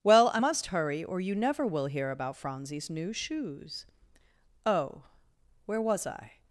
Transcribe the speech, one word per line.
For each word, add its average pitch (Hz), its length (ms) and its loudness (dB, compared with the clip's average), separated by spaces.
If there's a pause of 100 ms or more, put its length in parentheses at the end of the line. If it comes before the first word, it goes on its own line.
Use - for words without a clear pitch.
"Well, 226 300 8
I 226 60 0
must 277 300 0
hurry, 156 360 -2
or 185 160 -4
you 190 160 -2
never 262 320 0
will 151 200 0
hear 139 240 -2
about 135 260 -6
Phronsie's 139 540 -8
new 165 240 -6
shoes. 220 760 -8 (760)
Oh! 170 400 0 (600)
where 220 160 -2
was 220 240 0
I?" 113 280 -10 (180)